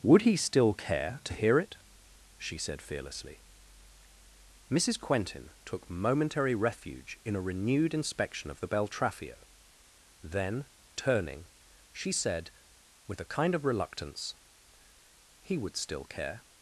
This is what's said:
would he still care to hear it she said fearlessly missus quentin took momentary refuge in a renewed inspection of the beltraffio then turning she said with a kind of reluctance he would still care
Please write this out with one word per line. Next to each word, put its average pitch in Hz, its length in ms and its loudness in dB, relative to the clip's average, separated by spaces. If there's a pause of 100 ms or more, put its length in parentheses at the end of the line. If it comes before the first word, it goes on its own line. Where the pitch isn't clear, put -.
would 190 200 10
he 226 120 6
still 120 380 4
care 85 520 -2
to - 100 -6
hear 113 240 6
it - 180 -4 (640)
she - 180 -8
said 76 240 -6
fearlessly 69 600 -10 (1300)
missus 175 300 2
quentin 95 540 -2 (120)
took - 260 -10
momentary 131 680 0
refuge 87 680 -4
in 107 120 -2
a 95 60 -2
renewed 110 520 0
inspection - 560 -4
of 71 120 -10
the - 60 -6
beltraffio 104 680 -2 (880)
then 98 420 -2 (300)
turning 87 500 0 (460)
she 190 220 -4
said 82 360 -2 (580)
with 98 120 -6
a - 140 -10
kind 175 240 2
of 147 80 -4
reluctance 90 720 -4 (1040)
he 185 160 -2
would 98 180 -4
still - 280 -6
care 80 400 -8 (180)